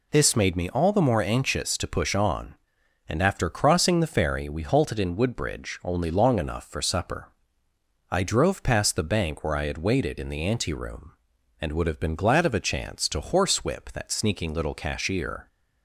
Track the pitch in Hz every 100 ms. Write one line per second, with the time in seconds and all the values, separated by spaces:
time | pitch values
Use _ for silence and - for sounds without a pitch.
0 | _ 151 147 117 95 87 87 127 180 208
1 | 143 113 90 120 135 82 - - - -
2 | 78 98 104 60 57 - _ _ _ _
3 | - 80 95 - 87 - 139 175 - 170
4 | 165 - 78 67 71 78 76 139 156 107
5 | 90 87 127 107 62 50 - - 90 90
6 | 85 87 123 110 69 60 - 76 - 87
7 | - 62 - _ _ _ _ _ _ _
8 | _ 87 87 110 175 190 - 110 101 -
9 | 78 107 82 73 78 73 73 71 87 135
10 | 78 62 69 73 85 113 - 67 58 58
11 | - _ _ _ _ _ 80 78 82 78
12 | 82 78 110 147 170 101 - 69 57 -
13 | - - - 175 196 - - 60 - -
14 | - - 110 95 82 78 76 69 78 67
15 | - 95 64 50 - _ _ _